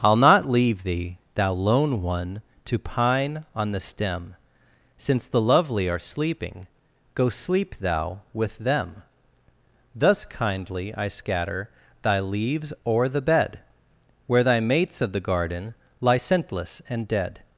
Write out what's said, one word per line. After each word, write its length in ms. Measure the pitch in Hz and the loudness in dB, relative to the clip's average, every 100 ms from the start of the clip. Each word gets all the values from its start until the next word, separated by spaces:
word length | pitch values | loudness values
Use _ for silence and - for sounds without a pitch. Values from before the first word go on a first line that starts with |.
I'll 140 | 107 110 | 6 6
not 320 | 139 190 151 | 8 6 4
leave 340 | 123 123 98 | 2 2 0
thee, 340 | 92 87 87 87 _ | -2 -4 -4 -10 _
thou 180 | - 95 | -2 0
lone 480 | 92 98 120 151 117 | 2 2 2 2 0
one! 400 | 90 87 87 101 _ _ | -2 -2 -4 -10 _ _
To 140 | - 113 | -6 -4
pine 640 | - - 120 131 139 156 156 | -4 0 0 0 -2 -6 -10
on 160 | 110 107 | -4 -2
the 80 | 98 | -2
stem; 560 | - - 104 87 90 90 _ _ _ _ _ _ | -6 -4 -4 -4 -8 -18 _ _ _ _ _ _
Since 300 | - 127 - | -2 -2 0
the 140 | 123 | 0
lovely 460 | 110 147 156 110 90 | 4 2 2 -2 0
are 120 | 87 | -2
sleeping, 680 | - - 160 160 85 95 95 _ _ _ _ | -4 -6 -4 -6 -10 -12 -20 _ _ _ _
Go 160 | - 127 | -2 0
sleep 460 | - - 185 190 - | 0 0 -2 -2 -4
thou 420 | 95 80 82 95 _ | -2 -2 -2 -8 _
with 240 | 110 110 - | -4 -4 -2
them. 460 | 113 143 87 - - _ _ _ _ _ _ _ _ | -2 -2 -4 -12 -20 _ _ _ _ _ _ _ _
Thus 300 | 113 151 202 | 2 4 4
kindly 680 | - - 110 95 92 92 98 104 | -2 -2 -2 -2 -4 -6 -6 -4
I 100 | 104 | -4
scatter 600 | - - 90 87 92 104 _ _ _ | -4 -2 -2 -2 -4 -8 _ _ _
Thy 180 | 110 98 | 0 0
leaves 540 | 98 104 113 156 151 - | 0 -2 -2 -4 -6 -8
o'er 240 | 120 113 127 | -2 0 0
the 120 | 139 | 0
bed, 380 | 135 160 - - _ _ _ _ _ _ | 2 2 2 -6 _ _ _ _ _ _
Where 180 | - 123 | 2 4
thy 160 | 123 120 | 4 2
mates 420 | 113 147 185 - | 2 2 0 -2
of 100 | 110 | -2
the 80 | 95 | -2
garden 560 | 92 90 82 87 104 - _ _ | 0 0 0 -4 -8 -14 _ _
Lie 160 | 123 | 2
scentless 680 | 123 - 185 - 92 87 - - | 2 2 0 0 -6 -6 -12 -8
and 200 | 117 107 | -6 -2
dead. 320 | 107 90 - - | -2 -2 -8 -20